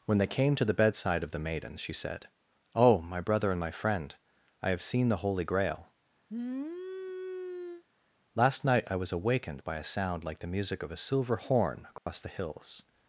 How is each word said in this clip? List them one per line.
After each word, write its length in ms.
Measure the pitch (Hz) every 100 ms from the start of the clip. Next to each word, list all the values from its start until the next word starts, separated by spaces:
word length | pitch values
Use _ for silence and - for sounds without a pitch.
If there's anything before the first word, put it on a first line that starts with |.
When 120 | - 104
they 100 | 98
came 280 | - 139
to 100 | 139
the 80 | 107
bedside 500 | 101 110 - 98 85
of 80 | 80
the 80 | 78
maiden, 380 | 80 78 - 82
she 160 | -
said: 340 | - 82 85 - _ _ _ _
"Oh, 280 | 113 123 98
my 200 | 82 90
brother 300 | 90 107 104
and 80 | 90
my 100 | 82
friend, 460 | - 110 98 73 - _ _ _ _
I 100 | 95
have 100 | 90
seen 280 | - 123 123
the 80 | 98
Holy 260 | 98 95
Grail. 460 | 82 92 92 76 - _ _ _ _ 226 247 262 302 349 370 381 370 370 370 370 370 359 349 349 _ _ _ _ _
Last 300 | - 127 -
night 200 | 139 123 -
I 60 | 95
was 160 | 90
awakened 520 | 87 104 127 - 69
by 120 | - 80
a 80 |
sound 400 | - - 95 87
like 160 | 80 78
the 60 | 87
music 340 | 95 95 92
of 80 | 76
a 60 | 82
silver 400 | - 135 123 110
horn 500 | - 127 87 58 -
across 300 | - - -
the 80 | 87
hills. 540 | - 85 - - - _ _